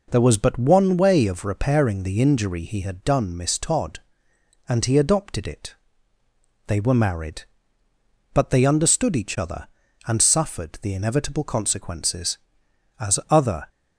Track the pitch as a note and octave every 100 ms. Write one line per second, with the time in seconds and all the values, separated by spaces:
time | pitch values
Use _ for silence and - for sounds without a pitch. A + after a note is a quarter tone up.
0 | _ B2 B2 G#2+ B2+ - B2+ F#3 F#3+ F3+
1 | G3 F3+ G#2 F2 G2+ F#2+ - D3+ C3 G2
2 | F#2 G2 C3+ C#3 G2+ F2 D#2+ G#2 F#2+ F2+
3 | - C#3 G2 F2 E2+ - - D#3 E2 -
4 | _ _ _ _ _ _ - A#2+ A#2 C#3
5 | D3 G3+ - - F2+ D2 - - _ _
6 | _ _ _ _ _ _ - G#2 A2 B2
7 | G#2 E2+ D#2+ - - _ _ _ _ _
8 | _ _ _ - C3+ C3+ C3+ D3+ D#3+ -
9 | B3+ C#3+ G2 - F2 - - _ _ _
10 | - A2+ - D#3+ D#3 - D#2+ - G2+ F#2+
11 | G#2+ C3+ C#3+ C#3+ D3 A#2 G2+ - - E2
12 | - F2 E2+ - _ _ _ _ _ _
13 | G2+ - - D#3 B2+ D#2+ - _ _